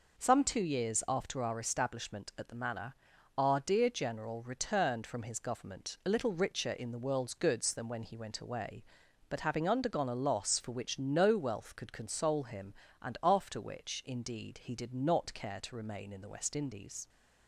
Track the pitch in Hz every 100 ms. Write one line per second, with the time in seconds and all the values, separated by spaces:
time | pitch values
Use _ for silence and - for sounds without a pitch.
0 | _ - - 262 269 247 175 135 113 110
1 | - 127 - 135 117 113 113 - 127 117
2 | - 104 - - - 117 123 101 113 -
3 | _ - _ - 139 139 139 202 240 -
4 | 123 110 110 117 120 127 - 208 160 117
5 | 110 123 113 110 - 113 98 107 - -
6 | 185 226 240 165 196 - 123 - 123 120
7 | 131 135 123 - 170 113 - - 117 117
8 | 110 113 110 - 107 120 101 101 - -
9 | - _ - 143 156 151 165 247 247 160
10 | 131 123 139 107 - - - 123 - -
11 | 135 151 202 220 131 107 - - 113 -
12 | 110 - 160 151 127 104 98 - - -
13 | 123 113 170 196 - - 107 101 - -
14 | - 123 117 113 104 - - 120 120 127
15 | 143 170 - - 110 98 - 120 107 101
16 | 101 98 101 104 - 147 143 104 - -
17 | - _ _ _